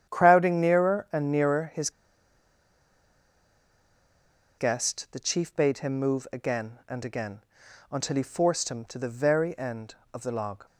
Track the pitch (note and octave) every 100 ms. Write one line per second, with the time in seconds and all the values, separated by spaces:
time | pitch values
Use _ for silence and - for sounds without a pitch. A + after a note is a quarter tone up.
0 | _ - F3 F3+ F3 E3+ E3+ F3 F3+ G3+
1 | - D#3 C#3+ D3 C#3+ D3 D#3+ - D3 _
2 | _ _ _ _ _ _ _ _ _ _
3 | _ _ _ _ _ _ _ _ _ _
4 | _ _ _ _ _ _ B2 A#2+ - -
5 | - C3 - F3 E3+ - C#3+ C3 C#3+ C3+
6 | C3+ C3+ - B2+ C3+ A#2+ A2 A#2+ _ B2+
7 | A#2 B2 G#2+ G2+ _ _ - - _ C#3
8 | - C#3 C3 - E3+ E3 - A#2 A2+ B2+
9 | B2+ A#2+ D3 D3+ E3+ - B2+ A2+ A2 -
10 | _ A#2+ B2 A#2 G#2 G2+ -